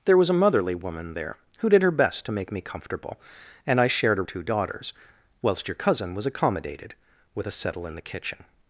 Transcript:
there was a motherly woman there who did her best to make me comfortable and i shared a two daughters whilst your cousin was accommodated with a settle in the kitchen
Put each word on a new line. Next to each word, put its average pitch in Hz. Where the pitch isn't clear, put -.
there 185
was 175
a 180
motherly 139
woman 85
there 80
who 226
did 196
her 185
best 143
to 123
make 101
me 98
comfortable -
and 127
i 123
shared 110
a 95
two 87
daughters 104
whilst 101
your 92
cousin 98
was 107
accommodated 98
with 104
a 101
settle 87
in 80
the 82
kitchen -